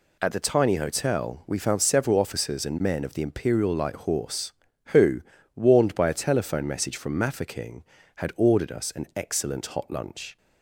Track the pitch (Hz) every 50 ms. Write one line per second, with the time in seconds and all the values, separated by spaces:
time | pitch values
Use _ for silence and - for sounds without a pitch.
0 | _ _ _ _ 95 92 - - - - - 147 139 120 98 80 76 76 - -
1 | - 131 113 76 58 58 62 - - - 98 98 - 113 104 98 - - - 139
2 | 131 120 104 98 98 - - 95 - - 71 67 - 73 76 85 95 98 87 76
3 | 69 67 - 80 78 73 - - - 123 117 110 104 95 85 80 73 73 - -
4 | - - 82 76 - - - - - - _ _ _ _ _ _ _ - - 151
5 | 107 73 64 62 - _ _ _ _ _ _ 104 110 123 127 123 113 104 - -
6 | 87 82 80 - - 143 143 127 - - - 76 71 71 69 - - 69 64 -
7 | - 71 73 85 110 131 - - 85 - - - 57 57 60 62 - _ _ -
8 | - _ _ - - 82 - - 110 120 117 104 82 - 57 - - - - -
9 | 73 - _ - - _ - - - 71 69 65 - - - - - - - 67
10 | 55 50 - - - - - _ _ _ _ _